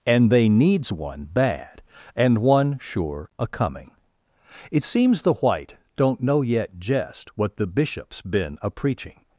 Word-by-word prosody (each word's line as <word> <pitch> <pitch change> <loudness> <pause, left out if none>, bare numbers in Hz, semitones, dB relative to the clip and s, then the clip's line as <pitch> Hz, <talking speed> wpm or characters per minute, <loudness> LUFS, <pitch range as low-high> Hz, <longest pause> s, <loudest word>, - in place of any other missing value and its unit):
And 120 -1 +5
they 120 -3 +6
needs 140 - +4
one 75 -5 -9
bad, 130 +4 -1 0.3
and 120 -1 +4
one 140 +3 +3
sure 75 -10 -6
a - - -2
coming. - - -5 0.8
It 150 -3 +1
seems 245 -6 +2
the - - +3
white - - -1 0.2
don't 130 -2 +1
know 140 +3 +2
yet 115 -7 -2
jest 130 +9 -4
what 105 -2 -2
the 105 - -2
bishop's 145 - -4
been 75 +1 -3
a 100 - -3
preaching. 140 +2 -5
120 Hz, 155 wpm, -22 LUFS, 100-140 Hz, 0.8 s, they